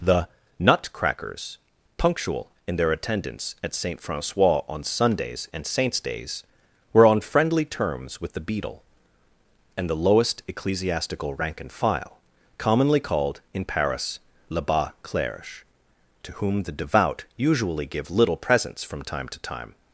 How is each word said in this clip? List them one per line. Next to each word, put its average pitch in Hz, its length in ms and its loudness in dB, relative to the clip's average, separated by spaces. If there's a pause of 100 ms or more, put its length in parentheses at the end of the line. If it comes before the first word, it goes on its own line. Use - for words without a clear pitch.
The 90 240 4 (320)
"nutcrackers," - 1000 0 (380)
punctual 95 540 0 (160)
in 90 80 -2
their 82 160 2
attendance 78 680 -4
at - 140 -6
Saint 87 260 -6
Francois 80 680 2
on 73 160 -8
Sundays 92 720 -2
and 80 100 -8
saints' - 360 -2
days, - 440 -8 (480)
were 113 140 10
on 107 160 8
friendly 160 440 2
terms 69 540 -4
with - 140 -8
the 82 80 -6
beadle 104 420 -6 (920)
and 90 100 -2
the 80 80 0
lowest 101 520 4
ecclesiastical 87 880 -4
rank 78 260 -6
and 69 100 -14
file, - 480 -2 (380)
commonly 135 420 4
called 71 420 -2 (120)
in 95 100 -4
Paris 71 560 -2 (300)
le 80 120 -2
bas 73 320 0 (100)
clerge, - 640 -6 (560)
to - 100 -14
whom 101 300 -2
the 85 100 -6
devout 78 540 2 (100)
usually 110 500 0
give 73 240 -8
little 98 280 4
presents - 440 0
from 73 200 -10
time 67 260 -8
to - 120 -14
time. 58 340 -12 (200)